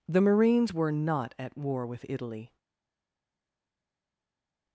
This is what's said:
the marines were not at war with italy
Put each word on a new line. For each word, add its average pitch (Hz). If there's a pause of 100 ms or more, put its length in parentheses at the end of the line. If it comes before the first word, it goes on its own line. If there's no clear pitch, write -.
the 180
marines 220
were 160
not 151
at 127
war 139
with 120
italy 117 (2250)